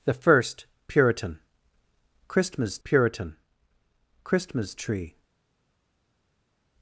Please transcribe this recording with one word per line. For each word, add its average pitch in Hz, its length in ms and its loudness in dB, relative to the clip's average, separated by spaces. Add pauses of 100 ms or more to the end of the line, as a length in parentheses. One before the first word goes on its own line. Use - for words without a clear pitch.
THE 135 100 0
FIRST - 500 2 (220)
PURITAN 113 500 0 (880)
CHRISTMAS 139 560 -4
PURITAN 110 500 0 (880)
CHRISTMAS 143 520 -4
TREE. 92 420 -8 (1600)